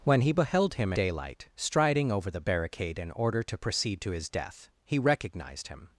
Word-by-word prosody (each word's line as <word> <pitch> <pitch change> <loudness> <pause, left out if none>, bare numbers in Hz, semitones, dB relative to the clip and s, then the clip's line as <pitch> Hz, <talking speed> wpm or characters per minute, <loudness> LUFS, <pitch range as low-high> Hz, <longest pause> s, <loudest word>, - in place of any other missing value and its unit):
When 140 -3 +6
he 145 +5 +4
beheld 180 +3 +3
him 105 -7 -1
daylight, 90 -4 -2
striding 145 -4 +3
over 100 -1 -1
the 90 -2 -6
barricade 85 0 -2
in 85 -2 -8
order 115 0 0
to - - -6
proceed 100 -5 -1
to 100 - -4
his 80 -3 -5
death, - - -7
he 145 - -1
recognized 145 +1 0
him. - - -16
115 Hz, 190 wpm, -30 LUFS, 90-145 Hz, -, When